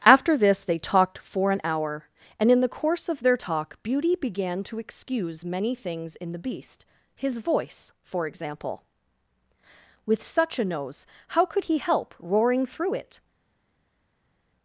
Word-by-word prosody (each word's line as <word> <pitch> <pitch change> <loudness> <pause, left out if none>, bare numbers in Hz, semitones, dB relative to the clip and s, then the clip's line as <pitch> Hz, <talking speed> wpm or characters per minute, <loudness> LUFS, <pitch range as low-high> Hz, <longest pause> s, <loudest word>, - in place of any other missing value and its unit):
After 275 +5 +10
this 200 -6 +5
they 170 -4 0
talked 185 +2 +3
for 195 0 0
an 195 - 0
hour, 155 -2 -2 0.3
and 220 +2 +5
in 250 0 +8
the 255 - +3
course 320 +6 -1
of 325 -6 -3
their 250 0 +5
talk 160 -9 -4
Beauty 285 +10 +2
began 195 - -3
to 225 +3 -7
excuse 180 -8 -4
many 195 +8 -2
things 165 -7 -7
in 170 -1 -9
the 175 - -7
Beast 255 - -6 0.3
his 270 -2 -1
voice, 235 +9 -2
for 175 -3 -3
example. 150 -1 -7 1.2
With 220 0 +1
such 325 -3 +2
a 235 - +2
nose 145 -6 -4 0.2
how 340 +1 +5
could 375 +3 -2
he 320 -2 +1
help 335 +1 0
roaring 225 +9 +3
through 335 - -3
it? - - -7
215 Hz, 155 wpm, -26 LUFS, 175-265 Hz, 1.2 s, After